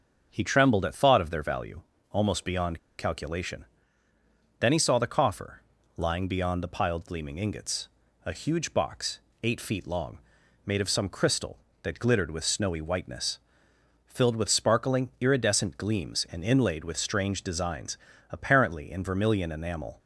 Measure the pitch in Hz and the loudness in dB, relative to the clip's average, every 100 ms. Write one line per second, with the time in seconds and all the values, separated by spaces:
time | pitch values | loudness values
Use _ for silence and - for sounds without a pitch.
0 | _ _ _ - 101 139 135 104 87 - | _ _ _ -6 2 6 6 6 0 2
1 | 139 120 78 78 76 65 58 67 _ _ | 6 6 4 -4 -4 -6 -6 -14 _ _
2 | _ 101 104 90 - 90 87 82 _ - | _ 0 0 0 -2 -2 -2 -4 _ -6
3 | 95 80 73 87 - - - _ _ _ | -4 -4 -6 -6 -6 -10 -14 _ _ _
4 | _ _ _ _ _ _ 113 156 - 123 | _ _ _ _ _ _ 2 4 4 2
5 | 123 - 131 - - - _ _ _ - | 2 2 2 0 -14 -18 _ _ _ -4
6 | 82 85 92 92 90 90 85 - 95 85 | 0 0 -2 0 0 -2 -4 -2 0 0
7 | - 85 73 76 104 71 - - - _ | -6 -8 -8 -4 -4 -4 -6 -8 -8 _
8 | _ _ 92 87 - 165 - 110 80 - | _ _ -10 -6 -2 -2 0 0 -2 -4
9 | - - _ _ 117 113 - 98 - 87 | -8 -8 _ _ -4 -2 -4 -6 -2 -6
10 | 67 53 _ _ _ _ - 101 98 - | -6 -12 _ _ _ _ -2 0 0 0
11 | 98 - 156 - - - _ _ 87 80 | -2 0 0 0 -6 -14 _ _ -8 -2
12 | 120 117 76 78 - - 98 82 78 90 | 2 2 2 -4 -4 -2 -2 -2 -2 -4
13 | - 60 - - _ _ _ _ _ _ | -4 -6 -6 -6 _ _ _ _ _ _
14 | _ - 123 113 101 - 107 117 135 131 | _ 2 2 4 0 2 4 4 4 0
15 | 127 _ 127 139 110 - 98 - 98 107 | -2 _ 2 4 2 2 0 -2 -2 -2
16 | 71 57 - 85 80 135 107 78 82 80 | -2 -6 -6 -4 2 4 4 0 -6 -6
17 | - 104 98 95 98 85 87 73 55 - | -2 0 0 -2 -4 -2 -2 -4 -8 -12
18 | - - _ - - 135 107 82 73 87 | -16 -20 _ -12 4 4 4 -2 -8 -6
19 | 92 95 110 104 85 78 85 85 60 - | -2 0 2 2 -2 -4 -6 -6 -8 -12